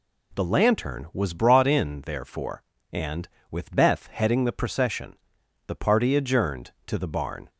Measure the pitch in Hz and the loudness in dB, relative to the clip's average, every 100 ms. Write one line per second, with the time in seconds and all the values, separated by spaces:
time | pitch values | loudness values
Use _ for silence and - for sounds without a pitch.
0 | _ _ _ 104 90 113 233 233 69 60 | _ _ _ -4 0 2 2 2 -4 -8
1 | 78 95 98 85 113 131 131 147 76 73 | -8 -4 -4 2 6 6 6 2 0 -4
2 | 69 71 - - 64 - _ _ _ 90 | -6 -8 -6 -6 -6 -8 _ _ _ -6
3 | 78 78 - _ _ 82 - 92 151 95 | -4 -6 -8 _ _ -8 -2 2 4 2
4 | - - 110 123 123 - 110 - 123 - | -6 -2 0 2 0 -2 -4 0 -2 -2
5 | 52 - _ _ _ _ - 85 - 107 | -10 -16 _ _ _ _ -10 -4 2 4
6 | 123 143 131 127 80 67 60 _ - 95 | 4 2 2 2 2 -4 -12 _ -6 -4
7 | 85 76 65 50 52 | -2 -4 -6 -10 -14